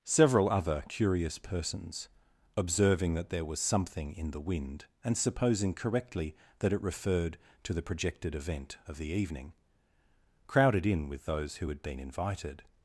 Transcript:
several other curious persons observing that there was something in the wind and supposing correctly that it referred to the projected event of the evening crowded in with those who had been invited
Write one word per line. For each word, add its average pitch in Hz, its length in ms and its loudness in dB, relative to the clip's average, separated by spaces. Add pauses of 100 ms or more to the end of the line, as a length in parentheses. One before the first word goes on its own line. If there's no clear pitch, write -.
several 127 460 6
other 85 400 0
curious 90 480 0
persons - 720 -6 (480)
observing 92 560 4
that 82 160 -2
there 82 160 -2
was 78 140 -6
something 82 560 -2
in 80 160 -4
the 73 100 -8
wind 76 440 -4 (180)
and 117 120 0
supposing 107 600 2
correctly 104 600 -4 (240)
that 98 120 2
it 101 100 0
referred 90 560 0 (260)
to - 100 -4
the 82 80 0
projected 82 520 -4
event 73 440 -8 (100)
of 76 80 -10
the 78 140 -8
evening 82 420 -4 (960)
crowded 113 380 6
in 78 240 2
with 69 160 -8
those 76 300 -2
who - 140 -4
had 71 120 -6
been 69 180 -8
invited 73 680 -6 (180)